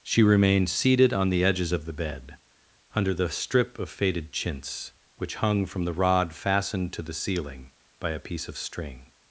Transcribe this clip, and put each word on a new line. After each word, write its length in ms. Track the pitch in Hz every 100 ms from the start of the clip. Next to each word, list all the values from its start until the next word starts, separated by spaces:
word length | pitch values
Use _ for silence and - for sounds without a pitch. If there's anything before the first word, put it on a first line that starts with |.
She 200 | - -
remained 460 | 107 104 98 98 90
seated 440 | - 131 127 127
on 160 | 101 95
the 140 | 92
edges 280 | 92 92 85
of 140 | 85
the 80 | 78
bed, 440 | 78 80 67 64 - _ _ _ _ _
under 180 | 110 95
the 160 | 87 85
strip 500 | - - 127 120 -
of 100 | 95
faded 420 | - 98 87 78
chintz, 640 | - 90 71 65 - - _ _ _
which 180 | 90
hung 300 | - 107 104
from 200 | 92 92
the 80 | 87
rod 400 | 85 92 92 87
fastened 600 | 82 98 98 98 95 90
to 80 | -
the 120 | 80
ceiling 580 | 80 - 90 71 67 65 _ _ _
by 120 | 85
a 80 | 76
piece 280 | - 85 -
of 100 | 73
string. 540 | - - 76 65 65 _ _